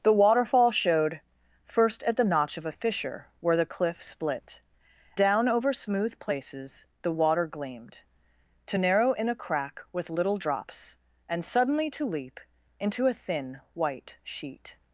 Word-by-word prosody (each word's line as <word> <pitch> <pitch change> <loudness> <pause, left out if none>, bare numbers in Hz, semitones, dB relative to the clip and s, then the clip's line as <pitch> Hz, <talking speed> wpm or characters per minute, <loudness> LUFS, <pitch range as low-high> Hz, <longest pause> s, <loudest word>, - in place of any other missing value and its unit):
The 215 - +7
waterfall 240 +4 +6
showed 160 -6 +2 0.4
first 225 -1 +2
at 230 -1 0
the 245 - +5
notch 155 -7 +2
of 165 - -10
a 160 - -3
fissure, 225 +5 -4
where 170 0 +3
the 165 -1 +2
cliff 170 -1 -3
split; - - -1 0.6
down 200 +4 +4
over 240 +3 +2
smooth 215 -3 -2
places 135 -1 -5 0.2
the 175 - 0
water 160 +1 +2
gleamed, 135 -7 -11 0.6
to 195 - -1
narrow 195 +7 +4
in 225 -3 -2
a 240 - 0
crack 140 -10 -4
with 175 -2 -5
little 175 +5 0
drops, 150 -8 -3 0.3
and 170 0 -3
suddenly 285 - +3
to 295 +1 -3
leap 140 - -6 0.4
into 205 +6 +1
a 260 - +3
thin 140 - -6
white 150 -6 -4
sheet. - - -9
185 Hz, 155 wpm, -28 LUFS, 155-230 Hz, 0.6 s, The